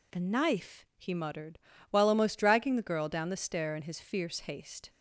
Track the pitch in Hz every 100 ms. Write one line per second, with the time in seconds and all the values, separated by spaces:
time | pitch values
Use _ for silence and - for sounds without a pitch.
0 | _ 180 180 233 320 202 - - _ _
1 | - 175 156 156 156 165 _ - - 202
2 | 208 214 214 - 208 226 269 247 - 165
3 | 151 165 165 190 - 175 156 151 151 160
4 | - 202 170 - - 143 - - - _